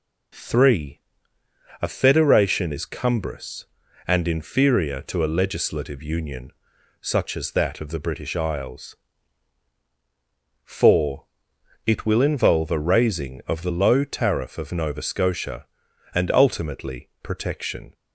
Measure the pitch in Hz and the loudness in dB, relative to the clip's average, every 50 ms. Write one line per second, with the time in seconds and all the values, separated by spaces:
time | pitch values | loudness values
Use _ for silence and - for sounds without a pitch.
0 | _ _ _ _ _ _ - - - - - 120 135 139 113 82 76 69 67 _ | _ _ _ _ _ _ -20 -20 -8 0 4 6 6 6 4 2 -2 -10 -14 _
1 | _ _ _ _ _ _ _ _ _ _ _ _ _ - - - - 87 - - | _ _ _ _ _ _ _ _ _ _ _ _ _ -20 -6 -6 -6 -6 -2 2
2 | - 131 143 156 156 147 127 110 101 95 - - 92 80 78 87 - _ - - | 4 4 6 6 6 6 6 6 6 4 0 -2 -2 -4 -4 -6 -8 _ -10 -2
3 | - 123 123 110 87 64 58 - - - - - - _ _ _ _ _ _ - | 0 0 0 0 -2 -6 -8 -10 -12 -14 -14 -14 -16 _ _ _ _ _ _ -12
4 | _ - 90 90 82 85 80 80 - - - 131 139 139 127 101 82 71 69 67 | _ 0 0 0 2 0 -2 -2 -4 -2 0 2 2 4 4 2 2 0 -4 -6
5 | - - - 87 80 78 80 87 95 95 - 82 - - 80 76 69 - 73 69 | -8 -4 -2 0 0 0 2 0 0 0 -2 -6 -6 -4 -4 -6 -6 -6 -10 -10
6 | 78 76 80 85 78 73 69 64 62 - _ _ _ _ _ _ _ _ _ _ | -6 -4 -4 -4 -4 -4 -8 -10 -10 -14 _ _ _ _ _ _ _ _ _ _
7 | - - - 104 90 - - 82 69 - _ 90 82 71 69 - 78 71 - 73 | -8 -2 -2 -2 -2 -2 -8 -8 -8 -2 _ 0 0 0 -4 -8 -8 -6 -6 -4
8 | - 85 78 80 80 - - 85 80 80 78 69 67 65 64 - - - - _ | -4 -4 -4 -4 -8 -6 -4 -2 -2 -2 -2 -4 -6 -8 -10 -14 -16 -20 -20 _
9 | _ _ _ _ _ _ _ _ _ _ _ _ _ _ _ _ _ _ _ _ | _ _ _ _ _ _ _ _ _ _ _ _ _ _ _ _ _ _ _ _
10 | _ _ _ _ _ _ _ _ _ _ _ _ _ _ - - - 113 98 82 | _ _ _ _ _ _ _ _ _ _ _ _ _ _ -2 6 6 6 6 6
11 | 76 71 69 69 _ _ _ _ _ _ _ _ _ _ _ _ _ - 110 - | 2 -2 -4 -8 _ _ _ _ _ _ _ _ _ _ _ _ _ 0 0 0
12 | - 110 107 117 135 151 156 135 117 98 85 80 80 78 85 78 76 82 92 113 | 2 2 2 4 4 2 2 4 4 4 4 4 2 0 -2 -2 2 2 4 4
13 | 123 113 90 82 71 65 65 65 - - 82 82 82 90 85 85 95 107 123 139 | 4 2 0 -2 -6 -8 -8 -12 -6 -6 -6 -4 -2 -4 0 2 4 4 4 2
14 | 143 139 - - 127 104 85 69 65 - - - 78 - 92 85 80 78 71 73 | 0 -4 -4 -2 0 0 0 -2 -4 -6 -8 -10 -8 -4 -2 -2 -2 -2 -4 -4
15 | - - - - 92 92 90 - - - 62 60 - _ _ _ _ _ _ _ | -8 -6 -2 0 0 0 0 -2 -6 -8 -8 -10 -12 _ _ _ _ _ _ _
16 | _ - - 90 92 87 - 127 139 131 - - 82 76 69 - - 69 65 62 | _ -4 -2 -2 0 2 6 6 4 4 4 -2 -6 -6 -6 -6 -6 -8 -8 -8
17 | - _ _ _ - - 92 - - 90 80 _ - - - 57 53 53 _ _ | -12 _ _ _ -8 -8 -8 -6 -6 -8 -6 _ -8 -10 -10 -10 -12 -16 _ _
18 | _ _ | _ _